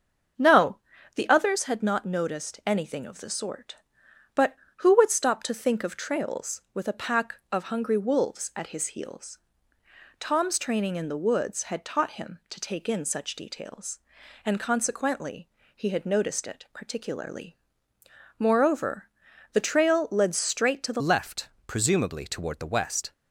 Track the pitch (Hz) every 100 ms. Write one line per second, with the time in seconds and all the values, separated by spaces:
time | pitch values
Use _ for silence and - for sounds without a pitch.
0 | _ _ _ - 285 277 156 - _ -
1 | - - - 302 415 392 - 226 214 202
2 | 185 180 165 156 - - - 202 156 147
3 | 123 - - - 202 - - - _ _
4 | - - _ - 269 - _ - 359 403
5 | 427 - 262 214 - 226 262 226 208 -
6 | - 285 - - - - _ 190 190 202
7 | - 233 226 - _ 190 - 226 226 214
8 | 202 277 170 - - - 165 160 - -
9 | 69 - - - _ _ _ _ _ -
10 | - _ - 302 359 349 - 226 196 175
11 | 156 147 190 220 - - - 175 - 294
12 | 311 - - 175 _ - - 202 - 214
13 | 147 143 - - - - - - - -
14 | _ - - - 214 202 - 240 240 -
15 | 269 277 156 - 170 _ _ _ 208 185
16 | 180 202 233 - - - - - - 226
17 | - 123 - - 175 _ _ _ _ _
18 | _ - - _ 220 226 294 302 98 196
19 | - _ _ - - 214 - 302 320 330
20 | 311 202 196 170 - - 240 269 - 240
21 | 151 170 - - - _ - 113 110 190
22 | 104 78 69 - 82 76 80 113 87 -
23 | - _ _